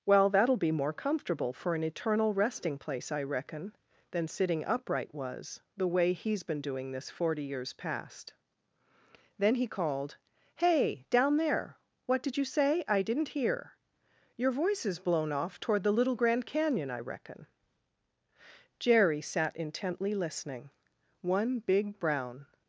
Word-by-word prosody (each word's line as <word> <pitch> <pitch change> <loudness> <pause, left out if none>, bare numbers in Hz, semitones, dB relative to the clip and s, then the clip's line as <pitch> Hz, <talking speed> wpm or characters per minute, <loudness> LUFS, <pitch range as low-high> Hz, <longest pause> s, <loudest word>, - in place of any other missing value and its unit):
Well, 200 0 +7
that'll 220 +6 +5
be 165 -6 +1
more 150 -1 0
comfortable 175 - -2
for 170 +5 -2
an 160 - -2
eternal 215 +6 +1
resting 200 - 0
place, 140 -1 -6
I 150 -1 -1
reckon, 150 +8 -5 0.4
than 170 -2 -1
sitting 170 -2 -1
upright 245 - -2
was, 130 -4 -8 0.2
the 190 -2 +1
way 180 0 +3
he's 205 +2 -3
been 155 -4 -3
doing 135 -2 -5
this 130 +1 -7
forty 160 -3 -1
years 135 -2 -5
past." - - -7 1.0
Then 210 +4 +4
he 250 0 0
called, 145 -8 -3 0.4
"Hey, 320 - +3
down 275 +4 +5
there, 315 -1 0 0.3
what 255 -1 +2
did 275 -2 -4
you 280 - +2
say? 290 +5 +2
I 205 -2 +4
didn't 245 +9 -1
hear. 480 - -2 0.6
Your 260 +2 +2
voice 345 - 0
is 185 -5 -2
blown 165 -4 +1
off 145 +6 -3
toward 205 -4 +1
the 205 - +4
Little 250 +3 +3
Grand 235 +1 +2
Canyon, 270 - 0
I 120 -1 -5
reckon." 120 - -11 1.3
Jerry 205 -11 +6
sat 160 0 -1
intently 180 +5 -3
listening, 145 -8 -5 0.5
one 210 +7 0
big 205 0 +1
brown 140 -4 -2
190 Hz, 150 wpm, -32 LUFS, 150-240 Hz, 1.3 s, Well